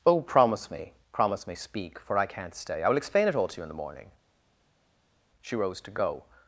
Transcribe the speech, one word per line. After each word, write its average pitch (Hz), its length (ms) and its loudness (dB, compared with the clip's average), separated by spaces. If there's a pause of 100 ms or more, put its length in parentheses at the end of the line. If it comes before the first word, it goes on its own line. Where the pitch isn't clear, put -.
"Oh, 175 160 6
promise 123 520 4
me, - 220 -12 (180)
promise 101 340 0
me, 90 80 -10
speak, 87 460 -10
for - 180 -2
I 101 80 2
can't 92 300 -12
stay. 87 260 -8
I 87 80 2
will 127 80 4
explain 202 300 2
it 175 80 0
all 101 120 0
to - 100 -12
you 87 60 -10
in 80 60 -12
the 78 60 -12
morning." 73 340 -12 (1300)
She - 120 -6
rose 98 280 -2
to 101 100 -16
go. 85 320 -2 (240)